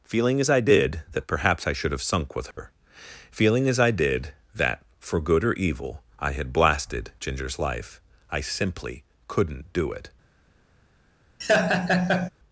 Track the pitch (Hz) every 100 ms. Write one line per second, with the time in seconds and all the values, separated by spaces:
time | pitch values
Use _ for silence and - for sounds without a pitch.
0 | _ 110 120 139 139 135 107 101 67 78
1 | - - - - 98 82 - 69 85 67
2 | - 92 69 - - - - _ _ -
3 | - - - - 107 120 135 123 120 98
4 | 71 64 71 - _ - 65 50 _ _
5 | - 85 76 80 117 - 90 71 69 67
6 | _ - 71 69 65 76 80 73 - 60
7 | - - - 65 65 - 73 60 - -
8 | _ _ _ 76 - - 98 - 60 62
9 | _ _ - - 87 65 - 87 71 -
10 | - _ _ _ _ _ _ _ _ _
11 | _ _ _ _ - 196 180 185 - 180
12 | 180 180 180 _ _